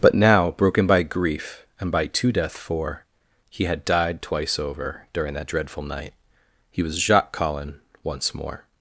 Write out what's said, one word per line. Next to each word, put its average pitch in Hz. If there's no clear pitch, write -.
But -
now, 101
broken 98
by 90
grief, 78
and 90
by 80
two 123
death 85
for 78
he -
had 82
died 85
twice -
over 71
during 76
that 73
dreadful 76
night 71
he 90
was 80
Jacques -
Collin 73
once 73
more. 73